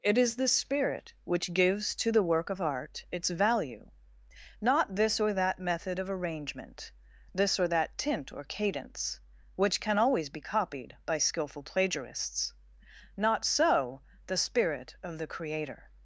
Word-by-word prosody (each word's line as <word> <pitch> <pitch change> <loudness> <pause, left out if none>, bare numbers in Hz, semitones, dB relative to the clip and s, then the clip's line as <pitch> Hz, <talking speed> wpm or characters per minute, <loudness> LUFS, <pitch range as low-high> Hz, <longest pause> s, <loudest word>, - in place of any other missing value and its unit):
It 205 +3 +4
is 245 -2 +4
the 260 +1 0
spirit 280 - +1
which 175 0 -1
gives 185 +3 +3
to 230 - +1
the 220 -2 +5
work 165 0 +1
of 195 -1 -4
art 150 -4 -4
its 175 0 0
value, 195 - 0 0.7
not 245 - +3
this 215 +2 +3
or 215 0 +3
that 185 -2 +1
method 180 +1 -2
of 190 0 -4
arrangement, 165 -6 -6 0.4
this 195 +1 +3
or 180 - +4
that 165 -2 0
tint 260 - -2
or 145 - -9
cadence, 200 +7 -3 0.4
which 195 0 +3
can 210 -1 +1
always 220 - +3
be 155 - -10
copied 155 - -3
by 160 -1 0
skilful 150 -1 +1
plagiarists: 170 - -1 0.6
not 220 +2 +2
so 140 - +3 0.2
the 185 - -3
spirit 155 - +1
of 170 -3 -8
the 160 - -5
creator. 155 - -7
185 Hz, 155 wpm, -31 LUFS, 160-215 Hz, 0.7 s, the